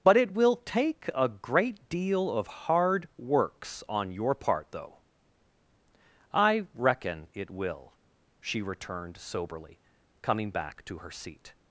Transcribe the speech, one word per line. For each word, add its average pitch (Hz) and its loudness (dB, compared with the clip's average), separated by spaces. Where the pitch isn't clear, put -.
But 202 10
it 233 2
will 233 4
take 269 -2
a 131 2
great 160 0
deal 185 0
of 107 -2
hard 175 0
works 120 0
on 101 -2
your 110 -2
part, 80 0
though." - -12
"I 208 2
reckon 95 0
it 98 -8
will," 90 -6
she - -4
returned 90 -8
soberly, 80 -10
coming 107 -2
back 82 -8
to 87 -10
her 82 -14
seat. - -16